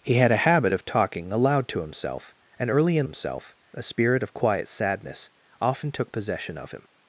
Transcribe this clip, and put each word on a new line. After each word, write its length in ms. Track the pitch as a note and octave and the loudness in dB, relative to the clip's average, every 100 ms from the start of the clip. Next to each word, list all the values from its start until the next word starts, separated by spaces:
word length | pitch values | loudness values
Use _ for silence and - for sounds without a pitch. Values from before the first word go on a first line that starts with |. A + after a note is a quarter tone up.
He 120 | - | 2
had 160 | A#2+ A#2+ | 4 6
a 60 | A2 | 6
habit 360 | D#3 E3+ G#2 | 4 4 4
of 120 | F#2+ | 0
talking 460 | - A#2+ G2 - E2+ | 0 0 0 -2 -4
aloud 360 | A2 B2+ C#3+ B2 | 2 2 2 -2
to 120 | - | -6
himself, 540 | D#2+ D#2 C2+ C2 - _ _ _ | -6 -8 -6 -8 -12 _ _ _
and 120 | B2 | 0
early 260 | C3 E3 D#3+ | 2 4 2
in 120 | |
himself 540 | B2+ - C#2+ C2 - _ _ - | -2 -6 -6 -6 -10 _ _ -10
a 60 | |
spirit 400 | - - A#2 B2+ | -6 2 2 2
of 120 | G#2 | -2
quiet 340 | - A#2 G2 - | 0 0 0 -4
sadness 640 | - G2+ G2 C2+ - - _ _ _ | -2 -2 -2 -6 -12 -12 _ _ _
often 320 | A#2+ C3+ D3+ | -2 -2 -6
took 200 | - B2+ | -6 -6
possession 440 | A2+ G2+ F2 - D#2 | -6 -6 -6 -8 -12
of 160 | C2 | -12
him. 140 | - _ _ | -16 _ _